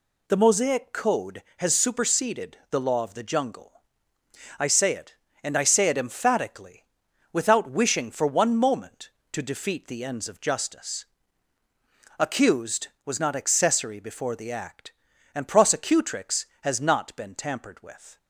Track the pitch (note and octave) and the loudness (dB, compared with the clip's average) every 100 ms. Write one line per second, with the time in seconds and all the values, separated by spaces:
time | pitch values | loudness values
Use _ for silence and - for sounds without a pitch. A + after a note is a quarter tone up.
0 | _ _ _ G3 A3+ G3+ C4 B3+ - - | _ _ _ 6 6 6 0 -2 -4 -4
1 | A3 D3 F#2 F2+ _ _ F3+ - B3 - | 0 0 -2 -14 _ _ -2 0 0 0
2 | A#3 - B3+ C#3 F2+ - _ C#3+ C3 B2 | 0 0 -2 -8 -10 -14 _ -2 0 -2
3 | A2+ A2 A2 D#3 B2+ - - _ _ _ | -2 -10 -2 -2 -2 -12 -20 _ _ _
4 | _ _ _ - - - C#3+ - G3 A2+ | _ _ _ -20 -20 -6 0 2 2 -2
5 | - _ _ _ D3 C#3+ C#3 - F#3+ C3+ | -10 _ _ _ -4 0 2 4 2 0
6 | B2 - B3 A#3+ A#2+ - F#2+ F#2 _ _ | -4 0 2 2 -4 -12 -20 -20 _ _
7 | _ _ _ E3+ E3 A3 C#3 C#3 A3+ E3+ | _ _ _ 0 4 4 4 0 2 2
8 | A#2 - D3+ C3+ A3+ A3+ B3+ G3 F2 _ | -4 -2 0 4 2 4 2 0 -6 _
9 | - _ _ - B2+ C#3 - E3+ - A#2+ | -20 _ _ -8 -6 -6 -4 -6 -8 -10
10 | B2+ A#2+ A2 F#2+ - C3 - - - - | -8 -8 -10 -6 -4 -4 -6 -10 -12 -12
11 | - _ _ _ _ _ _ _ _ _ | -12 _ _ _ _ _ _ _ _ _
12 | - - D#3+ - C4+ C3+ A2 - - _ | -20 -4 -2 4 4 2 -2 -8 -8 _
13 | - B2+ D#3 C3 - - E3+ - A#2+ G#2 | -10 -4 -2 -2 -2 2 4 2 -2 -10
14 | G#2 - B2+ A2+ A2 A#2 F#2 _ - _ | -12 -8 -6 -6 -8 -8 -10 _ -20 _
15 | _ _ _ C#3+ C3+ G3+ G#3 - - D#4+ | _ _ _ -10 4 6 6 2 4 2
16 | - G2+ - - - _ C#3+ B2 D3+ C3+ | 2 -10 -6 -6 -6 _ -4 0 2 2
17 | - - G2+ - D3 C3 G#2+ F2 - - | 0 -12 -12 -8 -6 -6 -10 -20 -20 -20
18 | - - | -20 -20